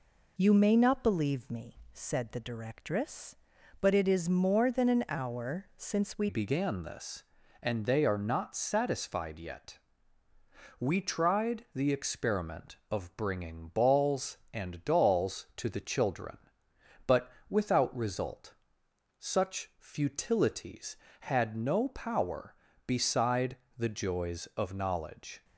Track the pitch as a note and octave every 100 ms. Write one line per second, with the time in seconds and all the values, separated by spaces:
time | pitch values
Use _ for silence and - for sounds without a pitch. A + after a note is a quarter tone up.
0 | _ _ _ - G3 G3+ G#3 A3+ A#3+ C4+
1 | A#3 F#3 C#3+ C#3 - A#2 A#2 - - -
2 | - C#3 A2+ B2 A#2 A2+ A2 - - F3
3 | D#4 - - - _ _ - - G3 G3+
4 | F#3+ F#3+ E3+ F3+ F#3 G#3 B3 B3+ B3 A#3+
5 | - C#3 B2+ A#2+ A#2+ E3+ - - - G3+
6 | G3+ - G#3 - G2+ D3 F#3+ G2 D#2+ -
7 | - - _ _ _ - A#2+ A#2 G#2+ C#3
8 | C#3 G#2 G#2 C#3+ G#3+ - - G#3 A#3 A#2+
9 | - F2+ E2 D#2+ E2 B1 - - _ _
10 | _ _ _ - _ - - - B2 F#3
11 | F#3+ - E3 G3+ A3+ A3+ - C3+ C#3+ C#3
12 | - - A#2+ G2 E2 D#2+ - - _ G#2
13 | F2+ - G#2 F#2 E2+ D#2+ E2 A2 B2 C#3
14 | C#3+ C#3 - - - A2+ F#2 F2 - E3+
15 | A#2 F2+ F#2+ - - - A#2 G2 - -
16 | G#2+ E2 - - _ _ _ _ _ -
17 | - E3+ - - - G#3 G#3 F3 B2+ B2
18 | A2 F2+ D#2+ - - _ _ _ _ _
19 | _ _ - F#3+ F#3 - - _ - -
20 | C#3+ - - A#3 B2+ - - - - -
21 | - - - C3 A#2 A2 A#2+ F#3 C4+ -
22 | A#3 A3 F2+ D2+ - _ _ _ - B2+
23 | - C3 A#2 B2 B2+ - _ - A2+ G#2
24 | G2 F2+ F2 E2+ - - G2 G2 F#2+ F2
25 | D#2 - - - _